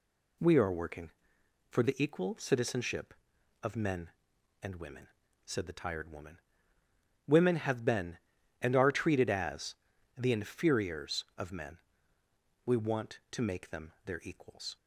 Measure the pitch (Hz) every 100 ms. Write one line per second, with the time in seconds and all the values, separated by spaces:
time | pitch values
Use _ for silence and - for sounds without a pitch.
0 | _ _ _ _ 165 156 98 85 85 -
1 | 85 _ _ _ _ _ _ - 120 -
2 | 139 - 190 220 - 127 120 127 117 82
3 | - - _ _ _ _ 113 113 104 92
4 | 85 _ _ _ _ _ 101 90 78 67
5 | - _ _ _ - - 82 - 90 80
6 | 80 76 73 82 _ _ _ _ _ _
7 | _ _ - 156 180 165 135 123 117 110
8 | 87 85 _ _ _ _ 123 127 135 -
9 | 170 139 113 98 82 73 - - _ _
10 | _ - 123 110 104 - 170 123 95 80
11 | 71 - - - 95 92 73 80 _ _
12 | _ _ _ _ _ _ - 123 110 110
13 | 107 - _ - 110 90 - 80 80 _
14 | - 87 98 82 - - - -